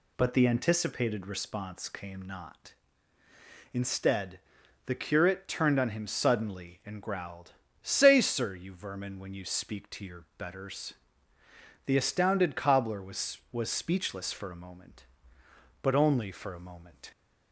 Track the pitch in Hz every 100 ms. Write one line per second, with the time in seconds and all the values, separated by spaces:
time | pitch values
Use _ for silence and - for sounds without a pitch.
0 | _ - 127 131 123 117 - 175 156 -
1 | 120 104 92 98 - 104 95 90 - -
2 | 98 95 92 95 80 - - _ _ _
3 | _ _ _ - - - - 123 123 -
4 | 151 113 95 92 _ _ _ _ - 127
5 | - 151 175 185 - - 156 139 123 110
6 | 107 - 139 120 110 92 85 85 - 107
7 | 104 95 87 87 87 _ _ _ - -
8 | 277 277 - - 113 92 92 90 101 98
9 | 98 95 95 98 92 - - 104 - -
10 | 95 90 80 _ 90 95 98 - - -
11 | _ _ _ _ _ - - _ - 135
12 | - - 185 190 175 - 143 135 117 101
13 | 95 95 - - _ 120 113 - - 185
14 | - 95 - - 98 87 87 90 92 -
15 | - _ - - - - _ _ 139 131
16 | 151 131 101 - 101 87 90 87 85 -
17 | - _ _ _ _